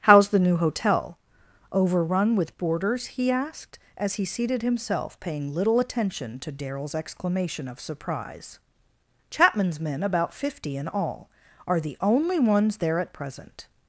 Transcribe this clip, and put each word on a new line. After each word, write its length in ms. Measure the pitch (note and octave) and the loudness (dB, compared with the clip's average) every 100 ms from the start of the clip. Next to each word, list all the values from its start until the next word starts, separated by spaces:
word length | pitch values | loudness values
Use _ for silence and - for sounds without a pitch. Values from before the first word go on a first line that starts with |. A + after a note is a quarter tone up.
"How's 240 | - G3+ G3+ | 10 8 8
the 100 | G3+ | 4
new 180 | F3+ E3+ | 4 4
hotel? 600 | E3 - G#3+ C#3 - - _ _ _ _ _ | 2 0 2 2 0 -16 _ _ _ _ _
Overrun 640 | F#3+ F#3 F3+ E3 F#3 G#3+ | 0 2 2 2 2 2
with 220 | A3 E3 - | 2 0 -2
boarders?" 480 | E3+ E3 G3 B3 | -2 0 0 -2
he 240 | - - B3+ | -6 -4 -2
asked, 480 | B3+ D4 - - - _ | 0 -4 -10 -20 -20 _
as 200 | - G3+ | -6 -4
he 100 | - | -4
seated 380 | F#3+ - A#3 B3+ | -6 -4 -2 -2
himself, 560 | A#3 A#3+ - F3+ - - | -2 -4 -2 -4 -4 -8
paying 340 | F3+ D3+ C#3+ | -8 -4 -4
little 260 | D3 G3+ A#3 | 0 2 2
attention 640 | B3 A#3+ G3+ - A#2 B2 | 0 -2 -4 -4 -10 -8
to 120 | - | -10
Darrell's 420 | C#3+ C3+ C#3 C#3+ | -8 -8 -6 -6
exclamation 760 | D#3 - - F3+ F#3 F3+ - C3 | -6 -8 -8 -4 -2 -4 -6 -10
of 140 | A#2+ | -10
surprise. 800 | - D3 - C#3+ - E2 - - _ _ _ _ _ _ _ | -10 -8 -6 -6 -6 -14 -18 -20 _ _ _ _ _ _ _
"Chapman's 500 | - F4+ G#3+ F#3 D3+ | 4 4 4 -2 -2
men 240 | D#3 C#3 | -4 -2
about 300 | G3 F3 E3+ | -2 0 -2
fifty 460 | - C#4+ - D3 C#3 | -4 -6 -6 -8 -6
in 100 | D3 | -4
all 420 | G3+ D#3 - - _ _ _ - | -4 -4 -6 -16 _ _ _ -2
are 140 | F3 | 0
the 160 | D3+ - | 0 -2
only 400 | G3+ B3+ E4 F4+ | 2 2 2 2
ones 380 | A#3 G#3 G#3+ G#3 | 4 4 2 0
there 200 | D#3+ E3 | 0 0
at 140 | - | -4
present." 540 | - C#3 - - - - _ | -8 -10 -10 -18 -20 -20 _